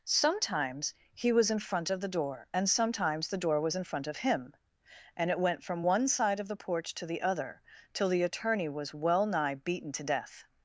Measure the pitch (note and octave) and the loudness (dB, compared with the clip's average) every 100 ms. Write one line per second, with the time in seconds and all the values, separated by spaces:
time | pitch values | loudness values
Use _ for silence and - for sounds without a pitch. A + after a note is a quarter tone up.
0 | - - D4 G#4 - E3+ C3+ C3+ - - | 0 2 4 2 -2 0 -2 -4 -8 -8
1 | _ - A#3+ A3+ G#3+ A3 - F3+ E3 F#3+ | _ -2 4 4 4 2 0 -2 0 -2
2 | F#3+ F3+ C#3 B2+ - F3+ G3 - A3+ A3+ | 0 0 -2 -4 -4 0 2 2 2 2
3 | E3+ D#3 D#3+ F#3+ F3 D3+ D#3+ F3 F3+ D3 | 0 0 -2 -2 2 2 2 -2 -4 -4
4 | D3 D3+ C4 D#3 B2 _ _ _ _ - | -4 -2 0 0 -2 _ _ _ _ -20
5 | - - E3+ F3+ F3+ E3+ - F3 F3 G3 | -16 -4 0 2 2 0 -4 0 2 4
6 | C4 - G#3+ G3+ G3 G#3 - E3+ E3 - | 2 2 0 0 -4 -8 -2 -2 -2 -8
7 | E3 E3+ F#3 F3 C3+ E2 - - - - | -6 -2 0 -2 -4 -10 -20 -20 -14 -2
8 | G3 F3+ F3 - A3+ G#3+ D#3 D3 C#3+ D3+ | 0 2 0 0 -2 0 0 -4 -6 -2
9 | D#3+ F3 G#3+ F3 D3 C#3 - F3+ D3+ C3+ | 2 4 2 2 0 -2 -4 -4 -4 -6
10 | D3 C3+ - - - _ | -2 -2 -2 -18 -20 _